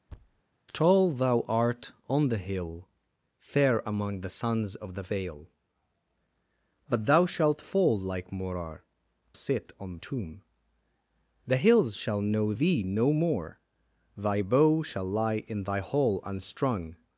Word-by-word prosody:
Tall 185 +2 +5
thou 125 -3 +1
art 120 +1 0 0.2
on 140 +2 +2
the 115 - 0
hill; 90 -2 -7 0.5
fair 135 -5 +2
among 105 -2 -4
the 95 - -7
sons 110 0 -2
of 100 -4 -11
the 100 - -6
vale. 90 -6 -6 1.4
But 110 -3 -1
thou 165 +5 +6
shalt 150 -4 +1
fall 185 - +2
like 95 -1 -6
Morar: 90 -4 -6 0.5
sit - - -3
on 95 -3 -9
tomb. 85 - -8 1.0
The 130 +1 +3
hills 210 - +5
shall 105 +2 -2
know 105 +1 0
thee 155 - +1
no 110 +9 +2
more: 155 +1 -1 0.6
thy 105 0 -1
bow 155 +10 +4
shall 95 -10 -6
lie 110 +2 -1
in 105 -3 -5
thy 100 0 -2
hall 130 -1 0
unstrung! 95 - -3
105 Hz, 130 wpm, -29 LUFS, 95-135 Hz, 1.4 s, thou